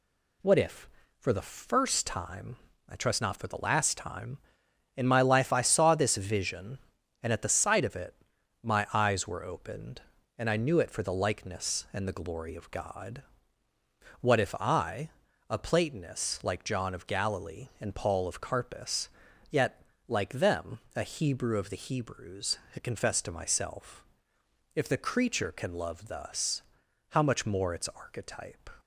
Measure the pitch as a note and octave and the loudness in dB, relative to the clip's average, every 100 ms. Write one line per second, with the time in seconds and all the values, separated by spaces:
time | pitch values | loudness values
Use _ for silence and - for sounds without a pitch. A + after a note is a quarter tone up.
0 | _ _ _ _ F#3+ E3+ F#2+ - - - | _ _ _ _ 6 6 4 -6 -20 -20
1 | _ _ - G2 - - - C4 C4+ - | _ _ 0 0 -2 -16 0 2 4 0
2 | - - F2 G2 G#2+ B2+ - _ - - | -2 -6 -8 -10 -12 -14 -18 _ -20 -2
3 | A#2+ - G#2+ - - - G2 D3 - - | 0 2 0 -2 -8 -4 2 4 2 -2
4 | - - A#2 C#3 _ _ _ _ _ - | -6 -8 -10 -12 _ _ _ _ _ 0
5 | B2+ B2+ C3 C3 C3 B2 A#2+ - D#3+ D#3 | 4 6 8 6 6 2 4 6 6 6
6 | C3+ - G2 G#2 F2 F2 G2 C3+ - _ | 4 2 0 0 0 -6 -12 -14 -16 _
7 | _ _ A2+ A2 G#2+ - G#3 G#3 A2+ - | _ _ -2 0 2 2 4 4 2 -4
8 | - _ _ _ _ _ A2+ G#2+ G#2 G#2+ | -10 _ _ _ _ _ 2 2 4 2
9 | G#2 F#2+ - F2+ F2+ F2 - G#2 A2 C3 | 4 2 -2 -6 -8 -10 -10 -10 -10 -14
10 | - _ _ - A#2 A2 B2 E3+ A#2 - | -18 _ _ -6 -2 0 4 2 2 -2
11 | G2 F#2 G2+ G#2 - F2 - - - - | -2 2 2 0 -6 -8 -4 -4 -6 -4
12 | F#2+ F#2 F2 E2 D#2+ E2 - - - - | -4 -4 -6 -6 -6 -10 -8 -10 -8 -10
13 | G2 C3 - _ _ _ _ _ _ _ | -12 -12 -16 _ _ _ _ _ _ _
14 | - - A#2+ A2+ G2+ - A2+ D3+ E2+ F#2+ | -20 -2 6 6 4 0 2 2 2 -4
15 | D#3+ _ _ _ _ A2+ - E3 E3 A#2+ | -10 _ _ _ _ -6 2 2 2 -4
16 | F2 - - - G#2+ F2+ - G2+ F#2 F2+ | -10 -6 -4 -2 -2 -2 -2 0 0 -4
17 | - F#2+ G#2+ G2 F2+ G2 C3+ - G#2+ - | -2 0 0 -2 -6 -12 -16 -8 -8 -2
18 | G#2+ F#2+ F2+ - - B2+ - - - - | 2 2 0 -4 -4 -2 -4 -10 -6 -6
19 | - - - - - C#3+ B2 - - _ | -6 -14 -20 -20 -2 0 0 -2 -20 _
20 | - A2+ G2 B2+ G3 F2 F2 A#2 _ - | -4 -2 -2 2 2 2 -4 -16 _ -6
21 | A2 - D3+ B2+ A#2+ G#2+ F#2+ F#2+ - C3 | -6 0 0 2 2 0 -2 -8 -6 -6
22 | A2+ - E2+ F#2+ - - - - - A2+ | -6 -12 -14 -8 -4 -4 -6 -10 -6 0
23 | A#2 - - E2 E2 - F2+ - - - | 2 0 -4 -8 -2 0 0 -8 -16 -20
24 | _ _ _ _ _ _ _ - - C#3 | _ _ _ _ _ _ _ -4 -2 -2
25 | - A#3+ B3 - F2+ - G2 F2 E2+ E2+ | 0 0 0 0 -2 -4 -6 -4 -4 -6
26 | G#2+ D2+ D2+ - - - - _ _ _ | -10 -10 -8 -4 -2 -4 -8 _ _ _
27 | _ D#3 D3 A#2+ A2+ G2 F#2 E2+ - - | _ 2 4 2 0 0 0 -2 -8 -10
28 | - - - - - - - - | -14 -12 -12 -12 -14 -16 -18 -18